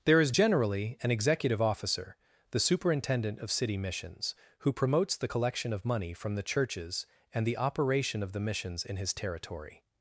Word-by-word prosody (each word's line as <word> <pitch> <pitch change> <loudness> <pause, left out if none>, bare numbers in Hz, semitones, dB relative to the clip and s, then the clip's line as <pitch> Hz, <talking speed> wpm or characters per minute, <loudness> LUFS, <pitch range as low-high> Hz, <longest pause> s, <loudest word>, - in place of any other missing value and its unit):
There 160 +1 +9
is 150 -5 +5
generally 120 - +3
an 120 - +1
executive 120 0 +2
officer, 110 -3 0 0.4
the - - 0
superintendent 135 - +2
of 115 - -6
city 110 -6 +1
missions, 95 -2 -4 0.3
who 140 - +2
promotes 140 +8 +2
the 130 - -3
collection 120 -1 -1
of 105 +2 -5
money 100 -9 -1
from 105 +3 -5
the 100 - -3
churches 95 -8 -2 0.3
and 115 -1 -1
the 120 0 +1
operation 135 -4 +1
of 95 -1 -6
the 105 - -4
missions 95 -5 -3
in 100 - -7
his 95 -1 -1
territory. 90 -5 -8
115 Hz, 175 wpm, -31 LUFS, 100-135 Hz, 0.4 s, There